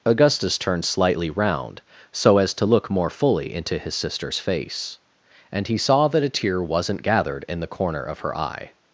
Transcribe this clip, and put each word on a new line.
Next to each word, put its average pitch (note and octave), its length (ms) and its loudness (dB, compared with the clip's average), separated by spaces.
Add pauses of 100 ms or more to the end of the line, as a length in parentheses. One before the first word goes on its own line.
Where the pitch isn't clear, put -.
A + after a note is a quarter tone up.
Augustus A#2 520 4
turned F2 280 -2
slightly F2+ 440 2
round D#2 520 -2 (300)
so G2+ 260 6
as G2 180 4
to G#2+ 100 0
look G#2+ 260 4
more F2+ 200 0
fully G2 440 0
into E2+ 240 -6
his D2+ 160 -8
sister's - 460 -6
face, - 600 -6 (520)
and G2 160 -4
he A2+ 100 0
saw C#3 300 2
that D3 160 2
a C#3+ 60 -2
tear F#2 340 -2
wasn't F2 380 -2
gathered D#2 460 0
in E2+ 120 -6
the E2 80 -4
corner D#2 360 -4
of D2+ 160 -8
her - 160 -6
eye. - 360 -6 (220)